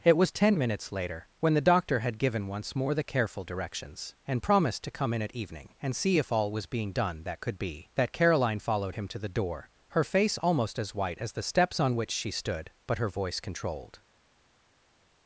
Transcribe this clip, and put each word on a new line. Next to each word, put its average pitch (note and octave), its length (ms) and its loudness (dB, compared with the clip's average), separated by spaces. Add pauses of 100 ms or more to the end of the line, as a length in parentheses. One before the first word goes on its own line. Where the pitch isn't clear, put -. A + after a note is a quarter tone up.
It E3 140 8
was F3 140 4
ten G#3 260 4
minutes A#2 340 0
later, F2 360 -6 (140)
when D#3+ 120 4
the D3+ 160 4
doctor F3 300 4
had A2+ 180 -2
given A2 300 0
once G2+ 280 -6
more C#3 200 0
the D3 80 -2
careful A2 400 -2
directions, E2+ 720 -8 (100)
and B2+ 160 0
promised F#3 420 2
to - 80 -8
come A#2+ 220 -2
in A2+ 80 -2
at G#2+ 140 -6
evening E2 440 -10
and C3+ 160 -4
see F#3+ 220 2
if C#3+ 140 0
all G#2+ 200 2
was G#2+ 140 -4
being A2 260 -4
done F2+ 320 -2
that E2+ 160 -6
could G2+ 200 -6
be, D#2+ 340 -6
that B2 180 0
Caroline C#3 460 4
followed G2+ 380 -2
him G2 160 -6
to - 100 -10
the G2+ 100 -6
door, F2+ 420 -4 (180)
her D#3+ 160 2
face G3+ 340 0
almost D3+ 400 2
as G#2+ 160 -4
white F#2 240 -2
as A#2 140 -6
the G#2+ 100 -6
steps - 380 2
on B2+ 160 2
which A2+ 160 -2
she - 180 -4
stood, E2+ 400 -4 (160)
but A#2 120 0
her A2+ 100 -2
voice F#2 320 -4
controlled. - 580 -8 (1300)